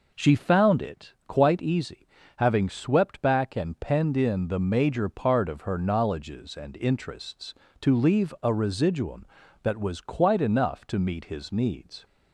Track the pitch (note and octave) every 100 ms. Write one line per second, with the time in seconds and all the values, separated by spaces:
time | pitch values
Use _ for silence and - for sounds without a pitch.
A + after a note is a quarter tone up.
0 | _ - D3+ C#3+ - F3+ G#3+ D3 - -
1 | - _ - - C#3 F3+ - F3 - -
2 | _ _ - - B2 A2 F#2+ - - C#3
3 | G3 - C3+ C3 C3 A#2 E2+ E2+ - D3
4 | D#3 C3+ B2+ G2 F2 F#2 F#2 A2+ D3 A#2+
5 | G2+ - B2+ B2+ F2+ D2+ - F2+ F#2 G#2+
6 | A#2 E2 D2 C#2 C#2+ - D2 C#2 B2 C3
7 | - - - - - - _ _ - B2+
8 | C#3+ G#3 F#3 - A#2 A2 G#2 F#2+ E3 E3
9 | F2 B1 - - - _ A2+ A2 G2+ F2
10 | - - F3+ G#3+ B2+ A2+ A2 - - G#2
11 | F#2 E2+ - D2+ - G2+ B2 E2 - -
12 | _ _ _